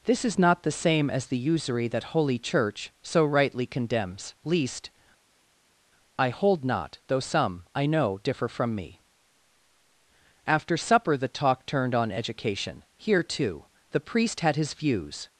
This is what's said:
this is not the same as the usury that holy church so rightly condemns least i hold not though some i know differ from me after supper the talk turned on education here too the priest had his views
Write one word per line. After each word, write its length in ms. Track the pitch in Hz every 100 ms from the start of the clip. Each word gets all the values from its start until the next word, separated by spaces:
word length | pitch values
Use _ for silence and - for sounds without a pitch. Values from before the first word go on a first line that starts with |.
this 200 | - 247
is 140 | 247 190
not 240 | 175 175
the 80 | 156
same 380 | - 175 156 143
as 180 | 127 -
the 100 | 127
usury 500 | 135 165 - 120 117
that 180 | 120
holy 340 | - 165 147 123
church 520 | - 160 107 - - _
so 200 | - 170
rightly 440 | 151 147 139 120 123
condemns 680 | 139 117 117 92 92 - _
least 460 | 151 175 127 - - _ _ _ _ _ _ _ _ _ _ _ _ -
i 120 | 127
hold 340 | - 202 180
not 360 | 131 107 71 - -
though 120 | 135
some 440 | - 160 117 87 -
i 120 | 143 143
know 320 | 160 120 98
differ 300 | - 127 120
from 260 | - 120
me 280 | 107 - - _ _ _ _ _ _ _ _ _ _ _ _ _ _ -
after 300 | 156 - 165
supper 400 | - 233 - 143
the 120 | 127
talk 380 | - 139 131 -
turned 280 | 139 127
on 180 | 120 113
education 720 | 104 117 - 117 101 - - _ _
here 280 | - 190
too 420 | 160 - 123 73 - _ _
the 80 | 147
priest 420 | - 233 226 -
had 140 | 160 147
his 180 | 151
views 560 | - 151 107 73 - -